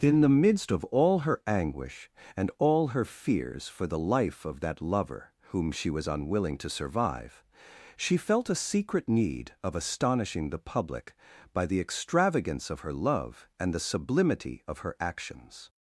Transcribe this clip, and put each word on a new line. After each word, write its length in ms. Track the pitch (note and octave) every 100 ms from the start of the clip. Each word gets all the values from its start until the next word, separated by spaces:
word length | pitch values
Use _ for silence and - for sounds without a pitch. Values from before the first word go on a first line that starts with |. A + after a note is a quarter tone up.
In 200 | D3 D3+
the 80 | D3
midst 420 | C#3 G3 G3+ -
of 120 | F2+
all 340 | - B2+ E3 F#3+
her 240 | D3+ C3+
anguish 640 | - G2+ D#2+ C#2 C2 - - - -
and 140 | - F#2+ -
all 300 | D3 D#3 D3+
her 180 | B2
fears 640 | A2 - - G2 B1 C#2 -
for 180 | -
the 140 | F2 D#2+
life 460 | E2 B2+ F#2+ -
of 140 | D#2+ C#2+
that 200 | E2 D2+
lover 500 | D#2+ G2+ C#2+ A#1+ - _ -
whom 220 | F#2+ E2
she 200 | D2 E2+
was 160 | D2+ D2+
unwilling 500 | D2+ D2 G#2 F2 C2+
to 100 | C#2+
survive, 720 | - C#2+ F#2 A2+ B1 A1+ - _ _ - - -
she 220 | - - F3+
felt 320 | - A3 A#3+
a 60 |
secret 520 | F3 - G3+ G3+ F#3+ -
need 440 | A2+ G2 B1+ B1 -
of 120 | F#2+
astonishing 760 | E2 - - C3 B2+ G2+ F2 D2+
the 80 | E2
public 560 | - B2+ D#2+ B1 - _ - - -
by 140 | F#2 F2
the 120 | F#2
extravagance 920 | F2 - - E3+ F#3+ D#3+ E2 C#2 -
of 100 | D2+
her 140 | D#2
love 540 | C#2+ A2 B2 A#1 - - -
and 160 | F#2
the 40 | E2+
sublimity 840 | - F2+ D#2 C#3+ F#3 G#2+ - B1 -
of 120 | D#2
her 160 | F2 -
actions. 720 | F2 - - B1+ A1+ - - _ _